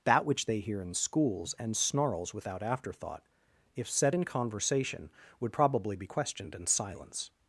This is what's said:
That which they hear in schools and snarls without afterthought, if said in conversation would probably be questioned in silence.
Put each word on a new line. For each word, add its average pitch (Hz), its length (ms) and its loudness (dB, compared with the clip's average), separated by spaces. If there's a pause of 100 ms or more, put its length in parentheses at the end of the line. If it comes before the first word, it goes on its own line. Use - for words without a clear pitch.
That 143 220 8
which 147 220 2
they 110 120 2
hear 101 220 -2
in 87 140 -6
schools 98 640 0
and 110 180 -2
snarls 113 560 0
without 98 300 -6
afterthought, - 600 -4 (520)
if 120 120 -6
said 139 280 4
in 175 100 2
conversation 120 880 -2 (300)
would 117 120 -2
probably 117 460 2
be 95 100 -8
questioned - 480 -6
in 87 140 -6
silence. - 640 -4 (180)